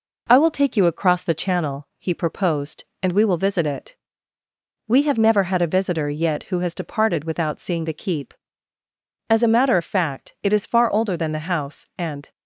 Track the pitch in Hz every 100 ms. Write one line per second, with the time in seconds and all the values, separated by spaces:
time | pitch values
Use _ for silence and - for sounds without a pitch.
0 | _ _ - 254 320 - 277 220 175 -
1 | 190 180 - 160 - 180 156 139 - _
2 | - 165 165 - 185 147 147 - - _
3 | 185 180 214 170 190 196 156 139 - _
4 | _ _ _ _ _ _ _ _ - 247
5 | 294 226 220 214 180 185 170 185 185 165
6 | 147 147 160 151 - 180 180 - 175 -
7 | 214 165 165 160 156 - - 170 165 156
8 | - 156 127 - _ _ _ _ _ _
9 | _ _ _ 220 226 226 277 190 - 190
10 | 160 139 - _ 190 208 - 233 240 214
11 | 214 170 160 156 160 170 143 - - -
12 | 170 143 - _